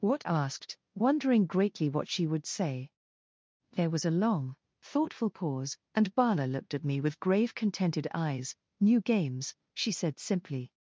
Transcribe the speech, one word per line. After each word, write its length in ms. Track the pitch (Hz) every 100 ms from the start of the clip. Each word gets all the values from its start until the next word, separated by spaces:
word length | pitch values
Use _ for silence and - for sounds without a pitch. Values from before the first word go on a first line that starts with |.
"What 260 | 202 285
asked, 540 | - 165 139 - - - _
wondering 540 | 185 240 294 269 233 175
greatly 420 | 180 202 - 151
what 200 | 147 -
she 180 | - 160
would 180 | 156
say. 460 | - - 165 127 131 _ _ _ _ _ _ _ _
There 180 | - 165
was 160 | 160
a 60 | 170
long, 460 | 165 220 180 131 131 _ _
thoughtful 480 | - 285 311 - 220
pause, 480 | - 165 135 135 - _
and 180 | - 196
Bala 340 | 254 247 175 131
looked 280 | 131 -
at 80 | 143
me 160 | 147 139
with 220 | 147 -
grave, 340 | 190 196 226
contented 540 | - 214 - 180 156 143
eyes: 440 | 165 160 131 131 - _ _
"New 180 | 202 240
games," 560 | 196 220 143 127 131 - _
she 200 | - 226
said 260 | 180 165 139
simply. 540 | - 185 - 135 123 _ _